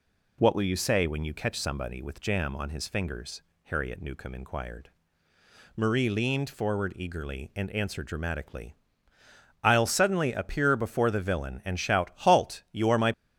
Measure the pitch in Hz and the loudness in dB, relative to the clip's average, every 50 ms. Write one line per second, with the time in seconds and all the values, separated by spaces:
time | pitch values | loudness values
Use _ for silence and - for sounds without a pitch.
0 | _ _ _ _ _ _ _ _ 117 110 - 104 101 92 92 - - - 117 98 | _ _ _ _ _ _ _ _ 4 4 4 4 0 0 0 -2 0 0 2 2
1 | 87 78 76 76 78 78 76 - - 117 - - - 82 73 69 64 60 62 64 | 2 0 0 -2 -4 -4 -6 -4 -6 -6 -6 -4 -4 -4 -4 -4 -6 -6 -8 -8
2 | 67 71 - - - 110 101 95 80 69 67 73 71 71 80 69 - - - 107 | -10 -10 -12 -6 -4 -2 -2 0 -2 -2 -4 -6 -6 -6 -6 -8 -8 -6 -4 -4
3 | 92 85 65 60 - - - - _ _ _ _ _ - - 78 67 62 60 - | -4 -4 -6 -8 -10 -12 -14 -16 _ _ _ _ _ -4 -4 -4 -4 -4 -8 -8
4 | 71 71 65 - - - 65 64 65 - - 73 64 60 58 - - - _ _ | -8 -10 -10 -8 -10 -12 -10 -10 -10 -8 -8 -8 -8 -8 -12 -14 -16 -20 _ _
5 | _ _ _ _ _ _ _ _ _ _ _ - - - _ - 110 110 113 131 | _ _ _ _ _ _ _ _ _ _ _ -20 -20 -14 _ 0 2 2 4 4
6 | 127 117 101 107 117 127 135 135 139 131 - - 113 104 107 101 101 92 - - | 2 2 2 0 0 0 0 0 -2 -4 -4 -4 -2 -2 0 0 -2 -4 -4 -6
7 | 92 87 85 82 73 69 69 67 67 - _ 101 98 - - 107 104 95 - - | -8 -6 -6 -6 -6 -6 -8 -8 -10 -8 _ -6 -6 -4 -2 -4 -4 -2 -4 -8
8 | 73 - 85 78 82 85 82 71 67 - - 65 57 58 - _ _ _ _ _ | -8 -6 -6 -4 -4 -4 -4 -4 -8 -10 -12 -12 -12 -12 -16 _ _ _ _ _
9 | _ _ _ _ _ - - - _ _ _ _ - 107 117 117 117 113 - - | _ _ _ _ _ -20 -20 -20 _ _ _ _ 4 6 6 6 4 2 4 4
10 | 185 202 196 175 160 127 - - 92 - - 151 143 143 139 117 113 107 - 127 | 4 4 4 2 0 0 0 -2 -4 -4 -2 2 4 4 4 2 0 -2 2 2
11 | 117 120 104 104 87 95 92 80 69 65 65 65 - 95 92 90 - - 107 95 | 2 4 2 2 0 0 0 0 -2 -6 -8 -8 -4 -4 -4 -2 0 2 2 2
12 | 87 - - - - 180 180 127 - - - - _ _ - 104 110 110 120 113 | 2 0 -6 2 6 6 6 6 6 -2 -12 -16 _ _ -2 0 2 4 4 6
13 | 113 113 113 _ _ _ _ | 4 2 2 _ _ _ _